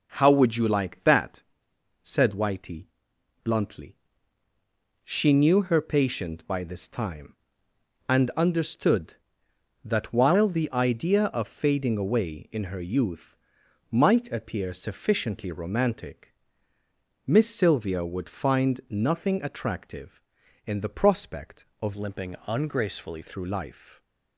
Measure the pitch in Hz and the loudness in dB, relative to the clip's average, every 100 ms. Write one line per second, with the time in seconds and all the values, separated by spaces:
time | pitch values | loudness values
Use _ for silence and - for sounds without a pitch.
0 | _ - 139 143 123 113 113 101 95 - | _ 4 6 6 4 4 0 0 -2 0
1 | - 131 60 - _ _ _ _ _ _ | 4 4 2 -16 _ _ _ _ _ _
2 | - - 120 98 104 95 - 80 - _ | -6 2 2 2 -2 -4 -8 -12 -12 _
3 | _ _ _ _ 113 110 104 - - _ | _ _ _ _ -2 -2 -2 -8 -18 _
4 | _ _ _ _ _ _ _ _ _ _ | _ _ _ _ _ _ _ _ _ _
5 | - - 147 139 147 190 185 165 - 147 | -8 0 4 4 4 2 2 -2 0 0
6 | 135 - 87 82 - 92 87 87 - - | 0 -2 -6 -8 -6 -6 -6 -8 -8 -6
7 | 104 78 69 _ _ _ _ _ _ _ | -6 -6 -14 _ _ _ _ _ _ _
8 | - 131 127 - 175 165 151 - 170 107 | 0 2 2 2 0 0 -4 0 2 0
9 | 78 - _ _ _ _ _ _ 107 110 | -2 -20 _ _ _ _ _ _ -2 -2
10 | - 120 135 190 214 165 160 123 127 117 | 0 2 4 4 2 0 -2 0 0 0
11 | 170 202 208 123 107 - 143 143 131 107 | 0 2 0 -2 -6 -2 0 2 0 -2
12 | 98 117 87 78 - 110 92 95 90 127 | 0 0 -2 -6 -8 -6 -6 -6 -2 0
13 | 107 82 - _ _ _ _ _ _ 113 | 0 -2 -14 _ _ _ _ _ _ 4
14 | 156 233 - 117 - 107 92 90 - - | 4 4 0 -8 -6 -6 -4 -4 -8 -4
15 | - 202 120 95 92 82 85 110 127 117 | 0 0 -2 -6 -8 -6 -4 0 -2 -2
16 | 73 - _ _ _ _ _ _ _ _ | -10 -14 _ _ _ _ _ _ _ _
17 | _ _ - 185 - - 175 139 104 90 | _ _ 4 4 4 4 4 4 0 -2
18 | 85 90 90 - 135 131 131 123 _ 104 | -2 -4 -8 -2 0 2 2 -2 _ -2
19 | 120 165 196 190 143 - 120 85 - 73 | -2 0 -2 -4 -6 -6 -6 -6 -10 -14
20 | 69 _ _ _ _ _ - 104 104 - | -14 _ _ _ _ _ -8 -6 -6 2
21 | 202 190 - 78 - - - _ 107 101 | 2 2 -4 -8 -12 -20 -20 _ -8 -6
22 | 104 98 92 90 - 120 151 135 104 - | -8 -8 -10 -10 -6 -4 -2 -2 -2 -4
23 | - 80 - 98 90 101 71 - - - | -8 -12 -10 -8 -6 -6 -8 -14 -20 -20
24 | _ _ _ | _ _ _